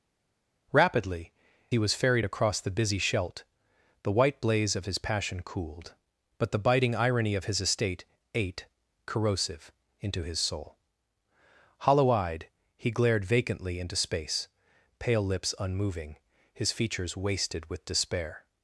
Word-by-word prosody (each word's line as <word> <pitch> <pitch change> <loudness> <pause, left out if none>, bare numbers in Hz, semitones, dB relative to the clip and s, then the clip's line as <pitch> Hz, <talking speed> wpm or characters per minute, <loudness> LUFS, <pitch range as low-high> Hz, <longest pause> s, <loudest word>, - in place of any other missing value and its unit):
Rapidly, 90 -3 +3 0.4
he 120 - +2
was 105 -3 +3
ferried 125 -4 +3
across 105 -1 0
the - - -4
busy 105 0 0
Scheldt, 90 - 0 0.6
the 105 - -1
white 135 +5 +4
blaze 110 -3 +2
of 95 - -5
his 95 -3 -2
passion 95 -3 -3
cooled; 85 -3 -10 0.4
but - - -1
the 110 - 0
biting 125 +3 +4
irony 115 -2 +2
of 95 - -3
his 105 -3 0
estate 90 0 0 0.3
ate, 95 -6 -3 0.4
corrosive, 105 -6 -1 0.3
into 95 -3 -4
his 85 -1 -4
soul. - - -2 1.0
Hollow 135 -1 +6
eyed 85 -9 -1 0.3
he 120 - -2
glared 115 -3 +3
vacantly 95 -5 0
into 90 +2 -7
space, 95 - -1 0.5
pale 115 -4 +1
lips 95 -1 -1
unmoving, 95 -6 -5 0.3
his - - +1
features 95 -6 -3
wasted 95 -1 -2
with - - -8
despair. - - -1
100 Hz, 135 wpm, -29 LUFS, 90-115 Hz, 1.0 s, Hollow